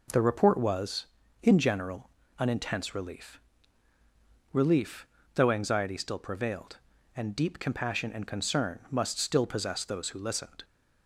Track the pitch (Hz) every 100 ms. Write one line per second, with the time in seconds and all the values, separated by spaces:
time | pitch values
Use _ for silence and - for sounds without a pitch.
0 | - 127 117 117 202 - 113 92 101 -
1 | - _ _ _ 233 190 127 98 92 90
2 | - _ _ - 123 117 - 107 - 101
3 | 90 82 - - _ _ _ _ _ _
4 | _ _ _ _ _ 131 143 160 104 -
5 | - _ _ - 123 107 101 110 98 95
6 | - 101 - 95 117 92 - - _ _
7 | _ - 110 104 170 - - 123 120 117
8 | 117 110 104 104 - 151 104 82 - 127
9 | 110 - - 147 117 110 98 87 - 98
10 | - 98 107 110 - - - _ _ _